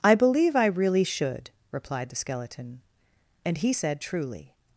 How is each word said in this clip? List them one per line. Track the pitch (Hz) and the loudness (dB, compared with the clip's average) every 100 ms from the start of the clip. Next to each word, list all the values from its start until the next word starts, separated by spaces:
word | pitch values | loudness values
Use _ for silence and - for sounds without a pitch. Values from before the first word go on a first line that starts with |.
I | 202 | 6
believe | 214 254 262 339 | 6 6 4 2
I | 277 | 4
really | 220 180 190 185 | 2 2 2 2
should!" | 185 - 139 123 - _ _ | 0 -2 -4 -4 -12 _ _
replied | 139 - 131 127 | -12 -8 -8 -6
the | |
Skeleton. | 127 - 127 120 - 123 127 _ _ _ _ _ _ | -8 -8 -8 -10 -12 -14 -16 _ _ _ _ _ _
And | 175 156 | -4 0
he | 226 | 0
said | 262 160 147 | 0 -2 -4
truly. | - 180 135 95 73 _ _ | -4 -4 -4 -8 -16 _ _